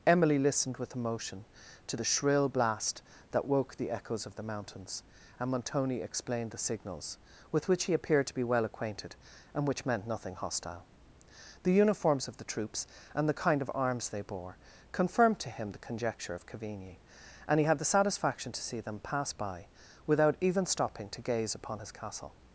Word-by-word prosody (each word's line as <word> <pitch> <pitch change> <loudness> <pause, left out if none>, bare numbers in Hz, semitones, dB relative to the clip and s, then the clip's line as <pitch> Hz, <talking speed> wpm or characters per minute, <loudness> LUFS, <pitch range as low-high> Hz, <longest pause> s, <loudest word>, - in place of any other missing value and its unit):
Emily 160 -4 +8
listened 135 -2 +3
with 125 +1 -7
emotion 115 -4 -4 0.4
to - - -3
the - - -3
shrill 140 0 +5
blast, 115 -5 +1 0.3
that - - +2
woke 135 -1 +1
the - - -4
echoes - - -4
of - - -13
the - - -9
mountains, 105 -3 -7 0.3
and 125 +1 -2
Montoni 130 0 0
explained 115 -2 -3
the - - -11
signals, 100 -8 -4 0.3
with 155 -2 +1
which 180 -1 +4
he 180 - +1
appeared 150 -3 +4
to - - -4
be 130 - -1
well 120 -1 +3
acquainted, 110 -1 -6 0.4
and 145 -1 0
which 130 0 -1
meant 120 -3 -1
nothing 105 -5 -5
hostile. - - -5 0.8
The 180 0 +5
uniforms 185 -10 +5
of 125 - -13
the - - -12
troops, 110 -1 -3 0.3
and 150 +1 +2
the 150 - 0
kind 155 -6 +4
of - - -5
arms 125 -3 0
they 105 - -5
bore, 95 -3 -10 0.3
confirmed 210 +4 +5
to 130 - -5
him 110 -3 -7
the - - -14
conjecture 115 -6 -4
of 85 - -12
Cavigni, 105 -6 -10 0.5
and 150 +1 +5
he 150 - +6
had 160 -1 +4
the 160 - -4
satisfaction 155 - +3
to - - -4
see 120 -3 -4
them 110 -1 -8
pass 140 +6 -2
by, 95 -4 -7 0.4
without 150 -1 +5
even 185 0 +3
stopping 105 -8 0
to 120 - -9
gaze 115 -3 0
upon - - -8
his - - -11
castle. - - -10
125 Hz, 185 wpm, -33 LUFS, 110-150 Hz, 0.8 s, Emily